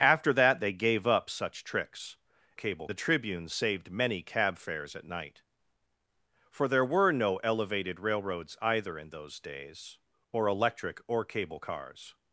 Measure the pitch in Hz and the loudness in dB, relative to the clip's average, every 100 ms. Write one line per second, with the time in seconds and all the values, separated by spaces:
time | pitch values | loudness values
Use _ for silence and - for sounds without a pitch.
0 | 139 156 156 127 127 120 104 92 113 113 | 6 6 4 6 6 6 0 2 2 4
1 | 110 104 - - 90 - - 104 78 - | 4 2 2 -6 -6 -6 -4 -4 -4 -10
2 | - - _ _ _ - 110 82 78 95 | -14 -16 _ _ _ -6 -6 -4 -8 -6
3 | - 160 110 90 82 - 113 95 - 95 | 0 0 0 -6 -6 -2 -2 -2 -6 -2
4 | 123 95 - 113 101 87 - 80 73 85 | 0 -2 -4 0 0 0 -6 -6 -6 -12
5 | 78 87 73 - _ _ _ _ _ _ | -10 -10 -10 -16 _ _ _ _ _ _
6 | _ _ _ _ _ - 139 131 127 170 | _ _ _ _ _ -2 2 4 4 4
7 | 196 139 104 95 113 110 101 101 92 87 | 4 4 2 2 0 0 0 -2 -2 -4
8 | 107 107 98 87 80 - 113 113 95 80 | -2 0 -2 -4 -6 -4 0 0 -2 -10
9 | 78 80 76 - - 69 71 80 - - | -10 -12 -12 -12 -12 -12 -12 -16 -18 -20
10 | _ _ _ 117 107 101 117 - 87 - | _ _ _ 0 2 4 2 0 -8 -8
11 | - 117 107 113 87 76 - 78 65 - | -4 -2 -2 -4 -4 -8 -8 -8 -10 -16
12 | - _ _ | -20 _ _